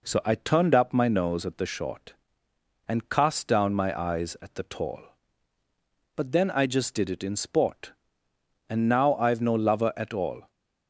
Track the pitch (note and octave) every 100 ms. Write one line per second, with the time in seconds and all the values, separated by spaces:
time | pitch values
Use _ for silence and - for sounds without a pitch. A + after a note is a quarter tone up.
0 | - - G#2+ A2+ - D#3 F3+ C3 B2 B2
1 | A#2+ G2+ F2 E2+ F2+ - F#2 - C#2 -
2 | - _ _ _ _ _ _ _ - A2+
3 | - - D3+ - - A2 G2+ G2 F#2+ -
4 | F2 E2+ E2+ - F#2 - - - D#2+ -
5 | - _ _ _ _ _ _ _ _ _
6 | _ - C3+ D#3+ G3 C3+ C3+ C3 A#2+ -
7 | F#2 F2+ G2 G#2 - D#3 A#2+ - - _
8 | _ _ _ _ _ _ _ A2+ A2+ B2
9 | C#3+ - A#2+ A#2 A#2 A2+ G#2+ G#2+ A2+ -
10 | A2 G#2+ E2+ A#1+ - _ _ _